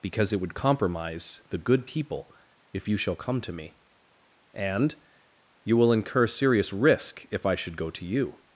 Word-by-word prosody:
"Because 105 +1 0
it 100 - 0
would 90 -2 -6
compromise 85 -12 -1
the - - -4
good 130 +1 +2
people 140 +3 -7 0.4
if 95 +1 -7
you 105 0 +1
shall - - -2
come 125 0 -3
to 90 - -8
me, 80 0 -13 0.7
and 100 +10 0 0.7
you 115 +2 +3
will 120 0 +7
incur 115 +3 +3
serious 115 -5 +2
risk 100 - +3
if - - -5
I - - +3
should 85 -2 -6
go 80 0 -5
to 90 - -10
you." 125 +8 -2
105 Hz, 175 wpm, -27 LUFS, 90-125 Hz, 0.7 s, will